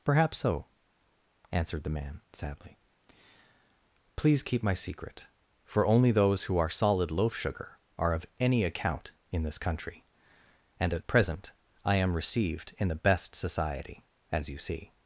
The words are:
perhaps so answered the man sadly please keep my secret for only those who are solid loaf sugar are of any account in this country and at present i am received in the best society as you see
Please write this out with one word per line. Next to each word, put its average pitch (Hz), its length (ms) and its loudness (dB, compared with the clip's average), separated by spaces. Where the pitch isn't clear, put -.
perhaps 156 360 4
so 90 260 0
answered 82 320 -2
the 78 60 -4
man 73 320 -6
sadly - 440 -12
please 147 280 2
keep 123 200 -4
my 101 100 2
secret - 540 -6
for - 220 0
only 120 260 6
those 101 320 4
who 92 140 0
are 80 120 2
solid 92 420 2
loaf 98 240 0
sugar - 420 -8
are 82 160 2
of 82 120 -4
any 123 240 2
account - 480 -4
in 82 120 0
this 76 140 -4
country - 480 -6
and 85 140 0
at 82 140 -6
present 98 440 0
i 101 100 2
am 92 180 2
received 82 640 -2
in 98 100 0
the 82 80 0
best 90 400 0
society - 680 -4
as 76 180 -4
you 69 80 -10
see 82 340 -8